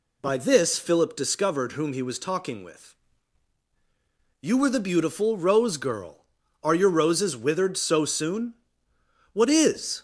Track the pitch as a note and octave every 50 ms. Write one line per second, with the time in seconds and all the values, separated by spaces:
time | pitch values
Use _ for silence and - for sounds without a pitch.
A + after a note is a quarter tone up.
0 | _ _ _ _ - C3+ C3+ B2+ B2+ B3 C#4 - E3+ - - - - - E3+ E3+
1 | E3 D#3+ - - C3+ - - - G3 G3 D#3+ C#3 B2+ A#2 G#2+ C3+ D#3 D3 C3 C3
2 | B2+ B2+ A#2 - - F#3 F#3 F3 F3+ D3 B2 G2+ F#2 E2+ D2 - - - _ _
3 | _ _ _ _ _ _ _ _ _ _ _ _ _ _ _ _ _ _ _ _
4 | _ _ _ _ _ _ _ _ - D#3 A#3+ C4 C#4 C4+ A#3 C4 G3 F#3+ F3 E3+
5 | D#3 D#3 - - G#3 A3 A3+ F#3+ D#3+ F#3 G3+ A3 A#3+ A#3 E3+ C#3 - C3+ A2+ G#2
6 | F2+ D#2+ - _ _ _ _ _ _ _ _ _ - D3+ E3 F3 G3 G3 F3 E3
7 | D3+ E3 E3+ E3 G#3 F#3+ C3+ A#2 A2 C#3+ D#3 D#3+ F#3+ F#3+ F#3 - - - E3 D#3
8 | D3+ - - - D3+ D#3+ F#3 A3 A#3+ A#3+ A#3 _ _ _ _ _ _ _ _ _
9 | _ _ _ _ _ _ _ G3 A3+ C4+ D4+ D#4+ D4+ - - - - - - -